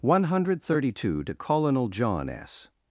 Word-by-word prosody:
One 190 +2 +5
hundred 185 -1 +1
thirty 140 - 0
two 75 -2 -1
TO - - -7
COLONEL 145 -5 +1
JOHN 100 - -1
S. - - -11
140 Hz, 165 wpm, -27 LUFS, 105-170 Hz, -, One